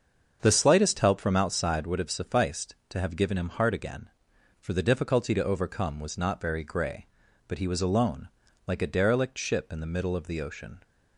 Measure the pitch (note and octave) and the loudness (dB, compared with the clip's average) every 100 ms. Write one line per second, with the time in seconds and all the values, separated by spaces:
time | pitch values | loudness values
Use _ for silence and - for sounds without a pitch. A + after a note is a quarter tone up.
0 | _ _ _ _ A2 - C#3 F3+ G#3 - | _ _ _ _ 4 6 6 6 4 4
1 | G2+ G2 G#2+ F#2 F#2+ - F2 D#2+ D#2 F2 | 4 4 2 2 2 0 0 -2 -2 -4
2 | E2+ - F#2 B2 E2+ D2 - - _ F#2+ | -4 -6 0 0 0 -4 -12 -16 _ -4
3 | F2+ F2 G2 F#2 F2 - A#2 G2+ - - | -4 0 0 0 -2 0 0 0 -6 -10
4 | - _ _ _ _ _ - F2+ F2+ C3 | -16 _ _ _ _ _ -4 0 2 2
5 | C#3 B2 - F#2+ F2+ F#2 F2 - F2 D2 | 2 0 2 0 0 -2 -2 -2 -4 -4
6 | D2+ - F2+ F#2 E2 D#2+ D2+ F2+ D2+ - | -8 -2 -2 -2 -4 -4 -4 -4 -4 -6
7 | - _ _ _ - D#2+ F#2 F2 F#2 G#2 | -16 _ _ _ -10 -4 -2 0 2 2
8 | A#2+ D2 D#2+ _ _ _ - F#2 E2+ F#2 | 2 -2 -14 _ _ _ -6 -4 -2 2
9 | G2+ B2 B2+ - - G2+ - D#2+ D#2+ F2 | 2 2 0 -6 -4 -4 -4 -8 -4 -2
10 | F2+ F2+ E2 D#2+ C#2+ - A1+ - _ _ | -2 -4 -4 -6 -6 -10 -14 -16 _ _
11 | _ | _